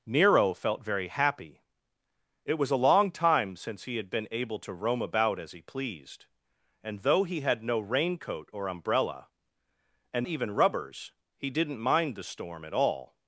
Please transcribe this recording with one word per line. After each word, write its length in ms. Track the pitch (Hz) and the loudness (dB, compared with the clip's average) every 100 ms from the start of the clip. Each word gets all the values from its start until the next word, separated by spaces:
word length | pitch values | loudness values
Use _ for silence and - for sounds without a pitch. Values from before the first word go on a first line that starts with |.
Nero 500 | - 131 202 151 101 | 0 4 6 6 4
felt 280 | 90 113 107 | 2 -2 -2
very 260 | 107 101 90 | -2 -4 -4
happy. 520 | - 143 - 82 69 _ _ _ _ _ _ _ _ | 0 0 0 -16 -20 _ _ _ _ _ _ _ _
It 120 | - | -6
was 160 | 156 131 | -2 0
a 140 | 135 | 4
long 260 | 131 185 202 | 6 6 4
time 440 | - 170 151 101 | 2 4 4 0
since 280 | 90 - 101 | -6 -10 -10
he 140 | - 117 | -6 -6
had 120 | 98 | -4
been 180 | 117 107 | -4 -4
able 260 | 117 120 107 | -6 -4 -6
to 140 | - | -6
roam 280 | 87 110 123 | -4 -2 0
about 380 | 98 110 113 92 | 0 2 2 0
as 120 | 82 | -8
he 100 | 87 | -14
pleased, 640 | - 131 135 82 69 - - _ _ _ _ _ | -12 -8 -6 -8 -14 -20 -20 _ _ _ _ _
and 160 | 110 104 | -8 -2
though 240 | 123 175 | 2 2
he 180 | 180 170 | 2 -2
had 220 | 139 117 | 0 0
no 160 | 113 117 | 0 -2
raincoat 720 | 101 127 175 180 - 82 76 | 0 0 0 -2 -6 -8 -8
or 160 | 104 98 | -6 -4
umbrella, 600 | 87 110 120 92 67 - _ _ _ _ _ _ _ _ | -4 0 2 2 -4 -16 _ _ _ _ _ _ _ _
and 160 | 123 160 | -4 -2
even 280 | 151 113 | -2 -2
rubbers, 580 | 104 185 107 69 - - _ _ _ | 2 2 2 -8 -14 -16 _ _ _
he 120 | 139 | -4
didn't 300 | 131 160 123 | -2 -2 -2
mind 380 | 120 156 160 98 | 0 2 0 -6
the 80 | |
storm 400 | 90 - 87 82 | -12 -10 -10 -10
at 80 | 78 | -4
all. 420 | 101 135 69 64 _ | 2 2 0 -10 _